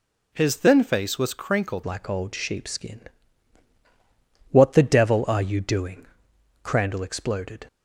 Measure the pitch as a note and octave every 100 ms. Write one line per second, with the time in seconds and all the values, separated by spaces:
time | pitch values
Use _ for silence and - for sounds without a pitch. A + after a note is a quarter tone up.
0 | _ _ _ - D3+ - - C#4 A#3+ G#2
1 | G2 - B2+ - - G3+ G3 F#2+ F#2 F#2
2 | - G2 F#2+ - - G2 - - A2 A2
3 | - _ _ _ _ _ _ _ _ _
4 | _ _ _ _ _ C3 - - C3+ B2
5 | A2+ A2 A#2 G#2+ G2 G2+ F#2+ G2+ F2+ F#2
6 | - _ _ _ _ _ - - G2 G2
7 | F#2 - - G2+ F2+ A2 - _